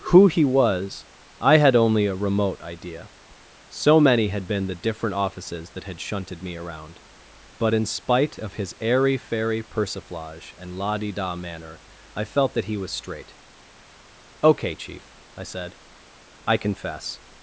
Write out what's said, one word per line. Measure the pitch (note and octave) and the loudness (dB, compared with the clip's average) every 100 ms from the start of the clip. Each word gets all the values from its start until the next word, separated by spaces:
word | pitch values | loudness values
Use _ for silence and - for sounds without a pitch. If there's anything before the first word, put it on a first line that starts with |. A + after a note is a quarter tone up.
Who | - F3 G3+ | 8 8 8
he | E3+ | 6
was, | C#3+ C3 A#2+ F#2 G2 - - - - - | 2 4 2 0 -4 -12 -18 -20 -20 0
I | B2+ D#3 | 4 6
had | D3 | 6
only | A#2+ A2+ A2 | 6 4 4
a | G2+ | 2
remote | F#2+ G2+ G2+ G2+ E2 | 0 0 2 0 -2
idea, | E2 F2+ F#2 D#2+ F#2+ - - - - - - | -10 -12 -12 -12 -16 -20 -20 -20 -20 -20 -20
so | - D3 D#3 | 0 4 6
many | C#3+ A#2+ G#2 | 6 4 2
had | G2+ F2+ | -2 -2
been | G2+ | -2
the | F#2+ | -2
different | F2 A2+ A2 A2 | -2 -4 -2 -4
offices | G2 G2 - - E2+ E2 | -2 -4 -4 -10 -12 -10
that | F#2 | -12
had | F#2+ E2+ | -12 -10
shunted | - G2+ F2+ E2+ | -6 -6 -6 -10
me | F#2 E2+ | -10 -8
around. | E2+ D#2+ D#2 F2+ - - - - - - | -10 -12 -16 -20 -20 -20 -20 -20 -20 -2
But | A2+ | 0
in | A2 | 2
spite | A2 - - B2 D3 - | -2 -6 0 0 0 -4
of | G#2 | -10
his | - G2 - | -8 -8 -4
airy | A2+ B2+ C3+ C3 | 0 2 2 -2
fairy | - A2+ A2+ A2+ | -4 -4 -2 -4
persiflage | A2 - G#2 F#2+ - E2+ D#2+ D#2+ - - | -4 -4 -4 -6 -10 -10 -10 -14 -18 -16
and | F2+ | -12
la | F#2 G2 G#2+ | -6 -4 -4
di | G#2 | -4
da | G2 F#2 | -4 -6
manner, | F2 F2 E2 D#2+ D#2+ - - - | -6 -8 -10 -14 -18 -20 -20 -12
I | - | -8
felt | G#2+ C#3+ C3+ | -4 0 0
that | A#2+ | -2
he | G2 G#2 | -4 -6
was | F#2 | -6
straight. | - - D#2 - - - - - - - - - - - - | -10 -10 -12 -14 -20 -20 -20 -20 -20 -20 -20 -20 -20 -20 2
"Okay, | D#3 - F#2+ | 4 4 -2
chief," | E2 - E2 - - - | -6 -12 -14 -18 -20 -18
I | - | -14
said. | G2 F#2 F2 - - - - - - - - | -10 -10 -12 -14 -20 -20 -20 -20 -20 -10 -2
"I | |
confess. | A2+ - G2 F2+ D#2 - - - - | 0 0 -4 -6 -8 -12 -16 -20 -20